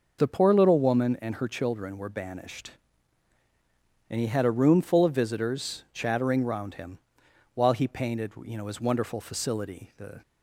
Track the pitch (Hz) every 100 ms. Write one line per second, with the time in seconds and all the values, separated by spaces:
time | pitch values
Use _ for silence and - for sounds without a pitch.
0 | _ _ 147 - 190 202 185 160 131 123
1 | 123 123 113 110 123 - 123 110 98 98
2 | 101 104 92 92 - - - - _ _
3 | _ _ _ _ _ _ _ _ _ _
4 | _ 117 113 135 123 113 139 175 - 170
5 | 170 131 113 113 113 135 - - _ -
6 | 117 117 131 131 120 110 101 95 87 95
7 | _ _ _ _ _ - 123 113 131 -
8 | 123 117 110 - - 113 104 104 117 120
9 | 113 113 - 101 - 110 98 87 104 _
10 | 98 101 _ _